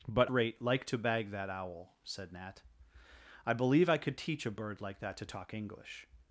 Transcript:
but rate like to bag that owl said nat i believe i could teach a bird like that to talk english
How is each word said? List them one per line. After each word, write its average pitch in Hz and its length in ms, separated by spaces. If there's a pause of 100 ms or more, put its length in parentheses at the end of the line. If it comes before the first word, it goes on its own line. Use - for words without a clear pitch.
but 123 220
rate 117 320
like 123 240
to - 120
bag 113 340
that 98 180
owl 90 560
said 95 260
nat 92 320 (840)
i 117 100
believe 135 340
i 160 80
could 143 200
teach 151 300
a 113 40
bird 104 300
like 98 200
that 98 160
to - 80
talk 95 280
english - 540 (240)